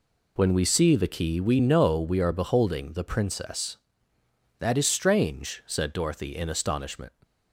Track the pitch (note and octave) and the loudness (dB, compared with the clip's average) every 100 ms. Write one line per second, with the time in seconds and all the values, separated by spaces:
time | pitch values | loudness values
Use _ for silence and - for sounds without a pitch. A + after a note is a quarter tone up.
0 | _ _ _ - F#2+ F#2 F2+ - E3+ C3 | _ _ _ 0 2 4 2 4 4 4
1 | F2+ - E2 E2 G2 B2+ B2 E3 A2 D#2+ | 2 -2 -2 0 2 2 4 4 4 2
2 | E2 F#2 F2 F2+ F2+ B2 G#2+ D2+ C#2 E2+ | 0 0 0 0 0 2 2 -2 -6 -8
3 | E2+ - G2+ - - - - - _ _ | -4 -4 -4 -6 -8 -8 -8 -10 _ _
4 | _ _ _ _ _ _ A2+ B2 C#3+ - | _ _ _ _ _ _ 0 0 0 0
5 | F#3 G#3 F#2+ C2+ C2+ - - - D2+ F2+ | 2 2 2 -4 -12 -14 -8 -4 -4 -2
6 | D#2+ D2+ C#2 D2 E2 D#2 - D2 C2+ - | -4 -6 -10 -6 -6 -4 -2 -4 -6 -12
7 | C2 _ _ _ _ | -16 _ _ _ _